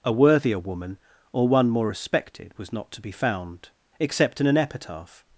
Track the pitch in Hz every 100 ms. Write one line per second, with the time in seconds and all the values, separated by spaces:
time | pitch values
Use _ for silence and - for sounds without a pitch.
0 | 127 113 143 151 139 98 92 87 90 98
1 | _ _ _ 123 123 131 123 117 110 101
2 | - 165 - - 92 - 95 110 - -
3 | 107 - 127 98 87 87 - _ _ _
4 | 160 - 147 - 143 147 - - - 80
5 | 85 - _